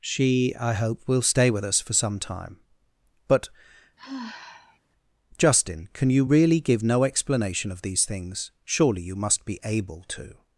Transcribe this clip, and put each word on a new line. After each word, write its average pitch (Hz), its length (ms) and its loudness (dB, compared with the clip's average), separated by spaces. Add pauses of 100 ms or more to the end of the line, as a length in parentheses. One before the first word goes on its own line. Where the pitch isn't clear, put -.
"She, 127 580 2
I 117 140 -2
hope, 113 340 -2
will 127 140 2
stay 123 300 4
with 101 120 -4
us 98 160 0
for - 140 -4
some 104 240 0
time. 90 420 -10 (680)
But, - 220 2 (1900)
Justin, 95 560 2
can 131 160 2
you 135 140 4
really 160 360 4
give 120 240 2
no 120 220 2
explanation 104 640 -2
of 90 120 -12
these 95 220 -2
things? 92 460 -8 (140)
Surely 110 380 0
you 92 120 -10
must 101 300 -2
be - 180 -8
able 98 460 -4
to?" - 300 -14 (180)